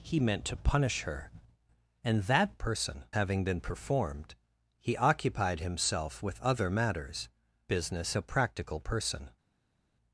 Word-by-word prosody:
He 165 - +1
meant 110 -7 +2
to - - -2
punish 145 -3 +2
her, - - -7 0.7
and 110 -2 +2
that 200 - +4
person 115 -3 -2
having 100 -2 +1
been 95 -2 0
performed, 80 - -3 0.5
he - - -1
occupied 90 -3 +3
himself 80 -5 0
with 100 -1 -5
other 125 -7 +2
matters, 95 - -1 0.4
business 85 -1 -1
a - - +1
practical 75 0 -1
person. 115 +6 -2
95 Hz, 125 wpm, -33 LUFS, 85-115 Hz, 0.7 s, that